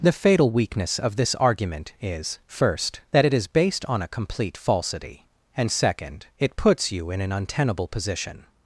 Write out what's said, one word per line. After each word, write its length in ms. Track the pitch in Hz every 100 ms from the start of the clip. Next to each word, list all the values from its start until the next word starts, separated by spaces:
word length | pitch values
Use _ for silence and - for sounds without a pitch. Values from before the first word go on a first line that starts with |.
The 80 | 165
fatal 380 | - 202 185 131
weakness 480 | 113 110 107 87 -
of 180 | 120
this 200 | 104 123
argument 580 | - 127 117 95 78 80 _
is, 380 | 101 82 78 - _
first, 540 | - 123 80 - - _
that 120 | 147
it 120 | 143
is 100 | 135
based 400 | 95 160 185 -
on 160 | - 117
a 60 | 85
complete 500 | - 101 - 98 -
falsity; 680 | - 95 - 78 76 - _ _ _
and 160 | - 113
second, 540 | - 110 - 73 76 - _
it 160 | 139
puts 360 | - 220 185 -
you 200 | 90 82
in 100 | 92
an 100 | 95
untenable 560 | 98 95 - 135 95 90
position. 580 | 110 101 90 - 78 - _